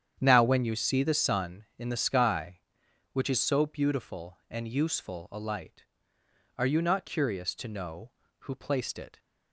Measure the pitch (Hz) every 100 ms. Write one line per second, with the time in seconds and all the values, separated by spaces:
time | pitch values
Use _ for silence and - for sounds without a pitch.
0 | _ _ 135 127 120 131 120 110 - 131
1 | 143 147 - 104 87 92 - - 120 120
2 | - 131 117 87 82 90 _ _ _ _
3 | _ 131 131 127 - 147 151 - 143 139
4 | - 92 85 - _ 117 117 127 160 -
5 | - 87 87 107 107 104 78 - _ _
6 | _ _ _ _ _ - 131 156 170 190
7 | - - 135 95 90 - 117 104 87 82
8 | 113 _ _ _ - 131 - 139 - -
9 | 65 - _ _ _